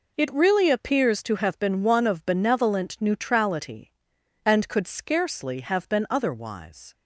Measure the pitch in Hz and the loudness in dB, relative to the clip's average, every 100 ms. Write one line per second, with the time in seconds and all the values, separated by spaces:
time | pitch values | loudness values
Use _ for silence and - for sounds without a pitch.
0 | _ - 302 277 359 415 359 254 - 277 | _ -4 -2 2 4 4 4 2 0 2
1 | 254 208 - 208 202 - 202 190 208 233 | 2 0 -2 -2 -2 -2 -2 0 2 2
2 | 233 170 - 180 214 247 226 196 185 - | 2 -2 -2 0 2 2 2 0 -4 -4
3 | 214 208 - 233 208 160 - 110 - _ | -2 -2 0 0 0 -2 -6 -16 -18 _
4 | _ _ _ _ - 220 - 214 180 - | _ _ _ _ 2 2 2 -2 -4 -12
5 | - 320 359 - 131 127 123 190 - 208 | -4 -2 -2 -6 -8 -8 -4 -4 -2 -4
6 | 214 262 226 113 113 98 80 - - _ | -2 -2 -2 -6 -8 -10 -12 -20 -20 _